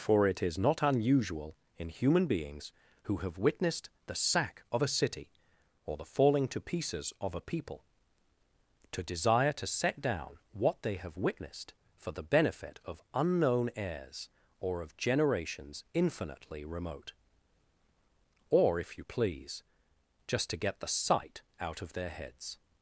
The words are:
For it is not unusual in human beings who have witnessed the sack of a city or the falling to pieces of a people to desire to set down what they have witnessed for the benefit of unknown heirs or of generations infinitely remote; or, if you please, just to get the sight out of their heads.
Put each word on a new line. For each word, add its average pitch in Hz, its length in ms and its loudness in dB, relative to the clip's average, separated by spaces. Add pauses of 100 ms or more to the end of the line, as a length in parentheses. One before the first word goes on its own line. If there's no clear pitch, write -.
For 104 240 6
it 95 160 2
is 87 160 0
not 120 240 2
unusual 113 720 2 (220)
in 85 120 -6
human 160 360 2
beings 76 460 -4 (320)
who 101 140 -2
have 92 280 -4
witnessed - 460 0 (160)
the 170 80 -8
sack - 560 0
of 120 120 2
a 135 120 0
city - 360 -2 (560)
or 76 120 -4
the - 140 -12
falling 139 360 4
to - 140 -6
pieces - 580 -6
of 90 160 -4
a 87 60 -4
people - 420 -8 (1080)
to 90 100 -4
desire 113 480 4
to - 160 -6
set - 320 -2
down 85 380 -2 (140)
what 113 320 0
they 107 120 -2
have 90 300 -6
witnessed - 480 -4 (240)
for - 140 -8
the 80 180 -8
benefit 131 560 2
of - 180 -10 (100)
unknown 131 640 2
heirs 78 540 -8 (280)
or 90 220 -2
of 80 160 -10
generations 113 960 -2
infinitely 82 720 -2
remote; 82 480 -6 (1400)
or, 123 300 6
if - 180 -8
you - 60 -12
please, 82 600 -4 (640)
just - 220 -2
to - 60 -4
get 95 240 -4
the - 140 -6
sight - 480 0 (180)
out 82 220 -6
of 90 120 -10
their 90 160 -4
heads. - 500 -12 (220)